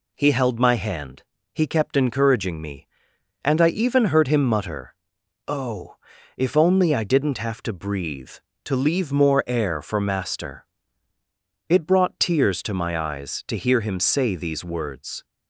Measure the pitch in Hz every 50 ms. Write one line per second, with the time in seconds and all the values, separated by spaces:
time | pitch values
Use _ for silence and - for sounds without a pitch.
0 | _ _ _ _ 143 143 127 123 131 127 120 113 123 123 123 104 92 107 90 78
1 | 71 67 65 - _ _ _ _ _ _ _ - 156 - - 160 151 _ - 139
2 | 131 123 - 135 139 139 131 107 95 92 82 80 78 76 71 69 _ _ _ _
3 | _ _ _ _ _ _ _ _ - 139 151 160 170 170 - - 226 247 240 262
4 | 233 170 135 160 151 127 151 147 139 123 113 104 - 95 80 69 64 - _ _
5 | _ _ _ _ _ _ _ _ _ - 147 143 131 120 110 95 80 - - _
6 | _ - - - - _ _ - 131 120 - 151 160 175 190 190 185 165 147 113
7 | 110 98 127 135 135 151 131 - 120 117 110 - - 117 98 85 98 101 101 98
8 | 87 80 71 67 64 - - - _ _ _ _ _ - 139 127 135 151 170 185
9 | 175 135 139 143 143 143 139 139 - - 123 120 110 92 82 73 - - 110 104
10 | 101 101 98 95 90 - - - 87 71 67 - _ _ _ _ _ _ _ _
11 | _ _ _ _ _ _ _ _ _ _ _ _ _ _ 170 185 151 - 185 185
12 | 185 180 _ _ - - 170 151 127 101 90 - - - 98 92 87 85 85 80
13 | 80 78 73 69 71 71 - - - - 120 95 - 123 127 117 104 110 95 90
14 | - - - 139 131 113 95 80 82 82 80 - - 87 82 82 78 73 67 65
15 | - - - - _ _ _ _ _